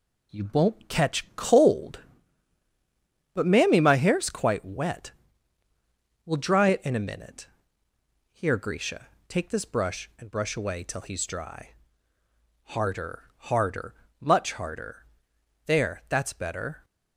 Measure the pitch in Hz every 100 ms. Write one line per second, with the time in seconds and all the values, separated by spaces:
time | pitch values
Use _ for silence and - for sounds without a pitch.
0 | _ _ _ 104 101 147 185 - - -
1 | 143 - - - - 247 285 - - -
2 | - _ _ _ _ _ _ _ _ _
3 | _ _ _ 175 165 202 392 220 156 139
4 | 165 349 - - 120 104 92 101 160 -
5 | - _ _ _ _ _ _ _ _ _
6 | _ _ - 156 131 190 202 190 143 120
7 | 101 - - - - _ _ _ _ _
8 | _ _ _ _ 170 113 104 80 - -
9 | - _ _ 180 175 220 - 113 92 -
10 | - _ 113 107 104 - 101 87 - 92
11 | - 95 - 90 78 - - _ _ _
12 | _ _ _ _ _ _ _ 113 104 95
13 | 82 - _ _ - 120 98 87 - _
14 | _ _ 135 180 - - 85 80 57 -
15 | _ _ _ _ _ _ - 156 101 87
16 | _ 135 - - 87 92 117 160 _ _
17 | _